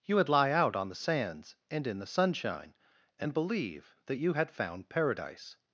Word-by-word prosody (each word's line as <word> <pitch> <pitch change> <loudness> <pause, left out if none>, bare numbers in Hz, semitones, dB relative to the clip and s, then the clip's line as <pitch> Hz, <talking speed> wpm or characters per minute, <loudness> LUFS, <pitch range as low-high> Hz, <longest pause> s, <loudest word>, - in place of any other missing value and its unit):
You 205 +1 +1
would 185 -7 +5
lie 140 -1 +6
out 165 -8 +4
on 95 0 -2
the 90 - -12
sands 125 - -2
and 155 -2 -3
in 110 -5 -3
the 100 - -9
sunshine 185 - 0 0.4
and 150 0 -3
believe 155 - -3
that 135 - -2
you 170 +6 +1
had 160 +1 +1
found 95 - -6
Paradise. - - -2
145 Hz, 190 wpm, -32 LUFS, -, 0.4 s, lie